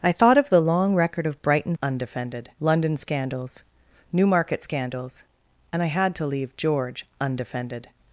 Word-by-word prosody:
I 180 - +5
thought 235 +9 +7
of 285 0 +1
the 175 - +7
long 180 +5 +2
record 170 -1 +1
of 150 -2 -5
Brighton 150 +4 +2
undefended, 125 -2 -5
London 160 0 +2
scandals, 130 -2 -1 0.5
Newmarket 180 -2 +2
scandals, 130 -2 -3 0.5
and 170 +1 -1
I - - +1
had 185 +3 0
to 155 - -2
leave 135 -2 -5
George 140 -5 -2 0.2
undefended. 125 -2 -5
150 Hz, 150 wpm, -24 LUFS, 130-170 Hz, 0.5 s, thought